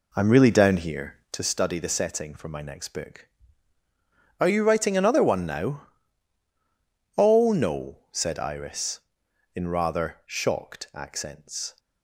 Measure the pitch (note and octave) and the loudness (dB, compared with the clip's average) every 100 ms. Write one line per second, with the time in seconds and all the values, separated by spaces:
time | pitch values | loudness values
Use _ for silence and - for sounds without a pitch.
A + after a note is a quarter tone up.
0 | _ - G#2 B2+ B2+ G#2 G2 F#2 E2 C#2+ | _ 0 6 8 8 8 6 4 -4 -8
1 | C#2 - _ - F#2+ - F#2 F2 E2+ - | -10 -16 _ -8 -6 -4 -4 -4 -6 -4
2 | E2+ - D#2 C#2+ - D2+ D2 C#2 - - | -6 -6 -12 -12 -12 -12 -12 -14 -14 -12
3 | C#2 - - _ _ _ _ _ _ _ | -14 -18 -20 _ _ _ _ _ _ _
4 | _ _ _ _ F3 G#3 G#3+ A3 G#3+ F#3+ | _ _ _ _ 0 2 2 2 0 2
5 | G3 C#4+ E3+ F#2+ E2+ C#2+ G#2 C#3+ _ _ | 2 4 2 0 -2 -4 -6 -6 _ _
6 | _ _ _ _ _ _ _ _ _ _ | _ _ _ _ _ _ _ _ _ _
7 | _ - G#3 A3 A#3 G3 G2 C#2+ C2+ D2 | _ 2 4 4 4 2 0 -2 -8 -16
8 | _ - E2+ D#2+ C#2 D2 C#2 - - - | _ -6 -6 -4 -8 -8 -10 -8 -10 -10
9 | _ _ _ _ _ F#2 F2 F2 E2 D#2+ | _ _ _ _ _ -8 -4 -2 -2 -2
10 | D#2+ - _ - - F2+ - - - D2 | -6 -8 _ -4 -4 -4 -10 -18 -18 -14
11 | C#2+ - D2+ D2 _ - - _ _ _ | -12 -12 -12 -16 _ -12 -12 _ _ _